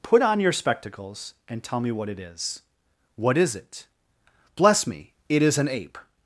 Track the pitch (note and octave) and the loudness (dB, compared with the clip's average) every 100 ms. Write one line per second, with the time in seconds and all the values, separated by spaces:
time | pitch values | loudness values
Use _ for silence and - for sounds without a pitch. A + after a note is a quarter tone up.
0 | - A#3 A#3+ G#3+ F#3+ E3+ - A#2 G#2+ G2+ | 4 4 4 2 2 0 -2 -2 -6 -14
1 | G2 G2+ - _ _ A2+ - B2 A#2+ A2 | -14 -14 -18 _ _ -12 -6 -4 -4 -4
2 | G#2 F#2+ F2 E2+ - - _ _ _ _ | -6 -10 -14 -10 -10 -10 _ _ _ _
3 | _ - A#2+ C#3 F3 G2+ - - - _ | _ -2 0 2 0 -2 -14 -20 -20 _
4 | _ _ _ _ _ - G3+ G#3 - D#2+ | _ _ _ _ _ 4 6 6 0 -8
5 | - _ _ D3+ D3+ D3 C#3+ B2+ E2+ - | -16 _ _ 2 4 2 -2 -4 -10 -18
6 | _ _ | _ _